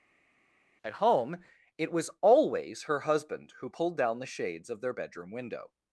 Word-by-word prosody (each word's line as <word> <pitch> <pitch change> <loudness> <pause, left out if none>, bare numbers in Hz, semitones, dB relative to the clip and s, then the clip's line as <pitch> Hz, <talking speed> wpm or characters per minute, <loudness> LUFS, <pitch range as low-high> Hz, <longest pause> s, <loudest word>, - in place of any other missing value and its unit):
At - - -8
home 175 +1 +2 0.3
it 160 +1 -3
was 165 -2 -1
always 340 - +5
her 150 -2 0
husband 150 +1 -2
who 130 - -9
pulled 170 +6 -3
down 115 -2 0
the 130 - -8
shades 85 -9 -7
of - - -9
their 125 -1 -3
bedroom 85 -6 -10
window. 120 -1 -10
155 Hz, 160 wpm, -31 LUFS, 125-175 Hz, 0.3 s, always